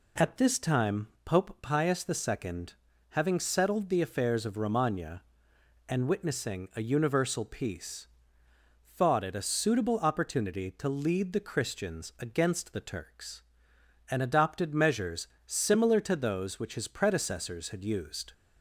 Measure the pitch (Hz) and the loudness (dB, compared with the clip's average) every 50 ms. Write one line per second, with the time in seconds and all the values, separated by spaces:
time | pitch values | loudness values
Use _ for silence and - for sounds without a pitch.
0 | _ _ _ - 170 - - - 254 254 - - - 170 151 127 110 104 104 104 | _ _ _ 0 0 0 4 2 2 2 2 2 0 2 2 4 4 2 2 0
1 | 107 - _ _ _ - 160 180 190 - - _ - 127 147 147 160 175 180 180 | -2 -6 _ _ _ 4 4 4 4 2 -14 _ -4 -2 0 2 2 2 0 0
2 | - - 160 - - - 107 - - 92 87 87 87 - - _ _ _ _ _ | -2 -4 -4 -2 0 -2 -2 -2 -4 -6 -6 -6 -8 -10 -14 _ _ _ _ _
3 | _ _ - 151 156 185 180 170 - - - - 185 202 208 220 202 180 190 175 | _ _ -2 0 0 2 0 0 0 0 2 2 2 2 2 -2 -2 0 0 0
4 | 165 - - 143 123 120 117 113 110 113 98 107 107 104 107 123 127 120 101 92 | 0 0 0 0 2 2 2 0 -2 -4 -4 -2 -2 0 2 2 2 2 0 -4
5 | 82 78 85 90 _ _ _ _ _ _ _ _ _ _ _ _ _ - 131 127 | -6 -8 -12 -14 _ _ _ _ _ _ _ _ _ _ _ _ _ -2 -2 0
6 | 127 135 190 190 - 165 131 - - 117 98 92 95 - - 117 110 113 135 151 | 2 0 0 0 -2 -4 -4 -4 -4 -6 -6 -6 -8 -8 -8 -6 -2 0 2 2
7 | 156 147 135 135 131 - - 123 110 - - - 139 110 90 78 - - - - | 2 4 2 2 2 0 -2 -6 -6 -8 -6 -4 -4 -4 -4 -6 -12 -12 -14 -14
8 | - _ _ _ _ _ _ _ _ _ _ _ _ _ _ _ _ - - - | -16 _ _ _ _ _ _ _ _ _ _ _ _ _ _ _ _ -20 0 2
9 | 185 165 135 110 98 95 90 104 - - - - - 208 233 254 220 240 233 220 | 4 4 4 4 0 -2 -6 -4 -4 -2 -2 0 2 2 2 4 2 2 0 2
10 | - 156 - - 160 - - 135 107 95 87 95 92 92 - - - 139 139 139 | 2 2 2 2 -4 -2 -2 -2 -2 -2 -4 -4 -6 -6 -8 -4 -4 -2 -2 0
11 | 143 160 175 185 208 180 180 208 208 - - 151 123 - - - 101 87 80 80 | 0 0 0 0 0 0 -2 -4 -4 -2 -2 -2 -2 -2 -4 -8 -8 -8 -8 -10
12 | 78 - _ - 123 117 - - 165 175 165 - - - - 101 - - - 87 | -12 -14 _ -12 -12 -4 0 2 2 2 2 -2 -6 -8 -8 -10 -8 -6 -10 -10
13 | 76 - _ - - - - - _ _ _ _ _ _ _ _ _ _ _ _ | -10 -12 _ -16 -14 -14 -14 -16 _ _ _ _ _ _ _ _ _ _ _ _
14 | _ - 135 127 131 123 139 151 156 160 - - 180 156 147 151 156 156 135 - | _ -4 -2 -2 -2 2 4 4 4 4 2 -4 -4 -2 2 4 4 4 4 2
15 | 95 87 85 85 - _ _ _ _ - - - - - 208 220 226 226 226 214 | -4 -4 -6 -8 -10 _ _ _ _ -6 -4 -2 2 4 4 6 6 6 4 4
16 | 208 - 190 151 127 110 101 92 95 98 - - 113 - - 120 110 - _ - | 4 0 -2 0 2 0 0 0 -2 -4 -4 -6 -6 -6 -4 -8 -8 -8 _ 0
17 | 196 214 196 156 - - 98 85 - - 87 85 80 - - 95 95 107 110 95 | 2 2 2 2 -2 -2 -4 -6 -6 -8 -8 -8 -8 -10 -10 -6 -4 -2 -2 -2
18 | 78 71 - - - - - _ _ _ _ _ | -4 -6 -10 -12 -12 -12 -16 _ _ _ _ _